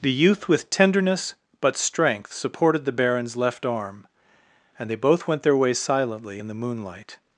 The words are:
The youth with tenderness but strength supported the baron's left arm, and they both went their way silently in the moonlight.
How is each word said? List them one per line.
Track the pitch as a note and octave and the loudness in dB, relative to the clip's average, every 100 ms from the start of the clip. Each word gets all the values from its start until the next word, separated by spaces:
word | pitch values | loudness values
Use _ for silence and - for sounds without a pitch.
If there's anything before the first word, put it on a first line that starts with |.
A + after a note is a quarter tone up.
The | C#3 | 0
youth | B2+ E3+ G3+ - | 4 4 4 2
with | D3+ - | 0 0
tenderness | - F#3+ G3 F#3 F#3 - - _ _ | 4 4 4 0 -2 -6 -14 _ _
but | C3+ - | -2 0
strength | - - D#3 G#2 - | -4 0 0 0 -8
supported | - - - E3 D#3 | -8 -8 2 2 2
the | C#3 | -2
baron's | B2 B2 B2 A#2+ | 0 0 0 -4
left | A#2+ B2 - | -2 -2 -2
arm, | B2+ A#2 G2+ G2+ - _ _ _ _ _ _ - | -6 -6 -8 -14 -20 _ _ _ _ _ _ -12
and | A2+ | -6
they | |
both | A2 C3 E3+ - | 0 2 2 0
went | D#3 | 0
their | D3+ | 2
way | C#3 B2+ | 4 2
silently | B2 - C3+ B2+ A2 A2 G2+ | 0 0 0 0 -6 -10 -10
in | G#2+ | -10
the | |
moonlight. | G#2+ A#2+ A#2 G2 F2+ - - _ | -6 -6 -6 -10 -14 -18 -20 _